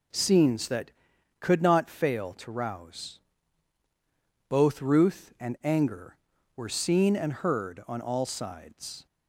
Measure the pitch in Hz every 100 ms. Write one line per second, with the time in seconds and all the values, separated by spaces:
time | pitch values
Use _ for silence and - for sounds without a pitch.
0 | _ - - 190 147 113 - 120 104 _
1 | _ _ _ _ - 175 175 170 - -
2 | 156 117 92 - - 113 120 92 85 -
3 | - - _ _ _ _ _ _ _ _
4 | _ _ _ _ _ 135 147 - 135 147
5 | 185 - - _ 120 123 147 156 139 92
6 | 92 _ _ _ _ - 110 - - 175
7 | 196 202 151 131 185 123 92 87 - 117
8 | 117 127 131 - 104 85 76 _ - -
9 | _ _